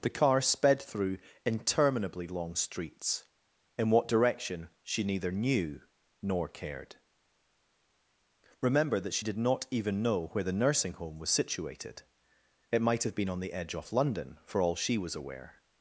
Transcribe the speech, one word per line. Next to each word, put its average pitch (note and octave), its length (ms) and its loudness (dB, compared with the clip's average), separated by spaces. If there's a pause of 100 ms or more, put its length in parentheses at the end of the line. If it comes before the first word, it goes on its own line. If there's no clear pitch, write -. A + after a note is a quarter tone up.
The B2+ 80 0
car C3 320 4
sped C#3 400 4
through F#2+ 380 -2 (260)
interminably A2+ 800 2
long E2+ 280 -4
streets - 720 -4 (500)
in A2 140 2
what A2+ 160 6
direction A2+ 640 0 (140)
she - 200 -2
neither G2 280 0
knew F#2+ 500 -2 (400)
nor F#2 260 0
cared. C#2 480 -10 (1700)
Remember C3 380 4
that F2+ 140 -4
she - 120 -2
did G#2+ 160 -2
not B2 340 0
even G#2 320 0
know G2 260 0
where G2 160 -2
the F#2 80 0
nursing G#2+ 420 2
home D#2+ 240 -10
was E2 120 -6
situated. - 720 -4 (680)
It A#2 120 2
might A#2 220 2
have G#2+ 100 -2
been G2+ 140 0
on F2+ 120 -4
the F#2 120 -6
edge F2 220 -6
off E2 180 -8
London F#2+ 520 -2
for - 160 0
all E2+ 160 2
she A#2+ 200 -2
was F2 180 -4
aware. C2+ 480 -10 (180)